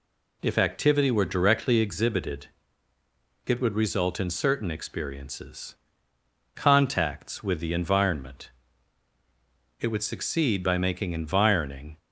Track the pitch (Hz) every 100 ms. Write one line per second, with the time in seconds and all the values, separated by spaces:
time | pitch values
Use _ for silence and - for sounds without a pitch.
0 | _ _ _ _ 131 107 95 - 147 143
1 | 139 110 90 92 95 110 - 117 107 78
2 | 117 101 80 71 - _ _ _ _ _
3 | _ _ _ _ - 120 120 101 107 101
4 | 90 - 90 - 143 139 95 78 - 82
5 | 73 69 69 - 67 65 - - _ _
6 | _ _ _ _ _ - 147 139 139 -
7 | 78 73 - - 101 85 82 85 87 98
8 | 98 76 64 - - _ _ _ _ _
9 | _ _ _ _ _ _ _ _ 117 107
10 | - 110 - 165 147 98 92 90 92 87
11 | 92 82 78 95 107 92 71 69 73 76
12 | _